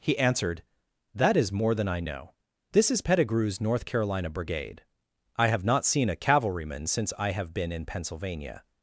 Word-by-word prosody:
He 150 - +1
answered: 105 -11 +1 0.5
"That - - +4
is - - +3
more 110 +3 +1
than 110 -2 -1
I 90 -2 -2
know. 80 -6 -8 0.4
This 215 +2 +6
is 245 -7 +1
Pettigrew's 115 - +1
North 115 +2 -1
Carolina 100 -7 -2
Brigade. 80 - -7 0.5
I 115 0 +4
have 110 -4 0
not 120 +5 +3
seen 130 -7 +4
a 85 - -2
cavalryman 80 - +1
since 110 +4 0
I 105 0 0
have 95 -5 -6
been 85 0 -4
in 80 -1 -7
Pennsylvania." 85 -3 -8
100 Hz, 175 wpm, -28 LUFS, 85-115 Hz, 0.5 s, This